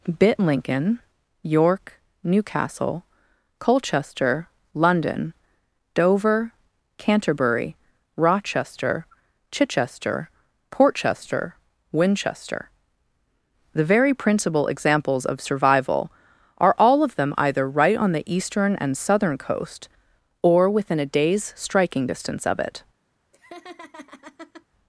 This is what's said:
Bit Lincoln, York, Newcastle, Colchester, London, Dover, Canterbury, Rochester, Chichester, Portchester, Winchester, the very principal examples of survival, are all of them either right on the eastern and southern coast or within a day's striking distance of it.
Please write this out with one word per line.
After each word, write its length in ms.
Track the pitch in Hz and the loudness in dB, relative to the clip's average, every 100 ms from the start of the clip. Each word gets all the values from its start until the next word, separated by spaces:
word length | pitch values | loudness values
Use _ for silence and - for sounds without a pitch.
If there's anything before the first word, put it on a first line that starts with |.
| - 165 | -6 2
Bit 220 | 208 247 | 2 4
Lincoln, 600 | 175 135 - 135 175 233 _ _ _ _ | 0 0 -2 -4 -2 -4 _ _ _ _
York, 580 | 160 156 165 190 - _ _ _ | -2 2 2 0 -6 _ _ _
Newcastle, 800 | 175 196 208 151 - - - 165 _ _ _ _ _ _ | 0 0 0 -4 -4 -4 -6 -6 _ _ _ _ _ _
Colchester, 920 | - 262 - 143 - - 131 143 175 _ _ | 0 0 0 -4 -4 -2 0 0 -6 _ _
London, 600 | 147 170 175 - - 160 - _ _ _ _ _ | 2 4 4 0 -4 -6 -10 _ _ _ _ _
Dover, 600 | - 180 196 214 214 226 _ _ _ _ - | 2 2 4 2 0 -4 _ _ _ _ -6
Canterbury, 800 | - 214 - 147 127 117 - - _ _ _ | 0 2 0 0 0 0 -4 -12 _ _ _
Rochester, 920 | - 165 196 - 139 - - 127 160 - _ _ _ _ | 0 0 0 -2 -6 -6 -6 -4 -4 -8 _ _ _ _
Chichester, 800 | - 277 - 123 - 113 - 160 _ _ _ _ | -2 0 0 -4 -4 -6 -6 -8 _ _ _ _
Portchester, 840 | - 269 - 117 - - 135 170 _ _ _ _ | 2 2 4 -2 -2 -4 -6 -6 _ _ _ _
Winchester, 800 | 156 185 202 - - - - - _ _ _ _ _ _ _ _ _ _ | 0 2 0 -4 -8 -10 -10 -10 _ _ _ _ _ _ _ _ _ _
the 100 | 156 | -4
very 300 | 156 214 277 | 2 4 4
principal 520 | 262 214 208 180 156 - | 2 0 0 0 0 0
examples 560 | 139 156 151 - 131 | 0 2 2 0 -4
of 160 | 135 139 | -4 -6
survival, 720 | - 139 139 135 135 69 - _ _ _ _ _ | -6 2 4 4 2 -4 -4 _ _ _ _ _
are 180 | 185 - | 2 4
all 260 | 226 277 | 4 4
of 120 | 302 | 0
them 180 | - 139 - | -2 -2 0
either 320 | 143 139 135 | 0 0 -2
right 260 | 143 156 | 2 2
on 160 | 214 208 | 2 0
the 120 | 156 | -2
eastern 500 | - 175 - 214 202 202 | -2 -6 -4 -2 -2 -2
and 160 | 139 135 | -4 -4
southern 400 | - 208 185 135 | 0 2 0 -4
coast 500 | - - - - - _ _ _ _ _ | -6 -6 -6 -14 -20 _ _ _ _ _
or 280 | 175 175 185 | 4 4 4
within 300 | 208 - 160 | 0 -2 -4
a 60 | |
day's 480 | 139 147 156 202 - | 0 0 0 0 -4
striking 520 | - - 196 180 139 | -12 0 0 2 -2
distance 420 | 127 - - - - | -4 -6 -8 -6 -4
of 120 | 92 | -4
it. 260 | - - _ _ _ _ _ _ _ 349 359 349 320 320 - - 302 _ 311 320 _ _ | -4 -8 _ _ _ _ _ _ _ -20 -18 -20 -20 -20 -20 -20 -20 _ -20 -20 _ _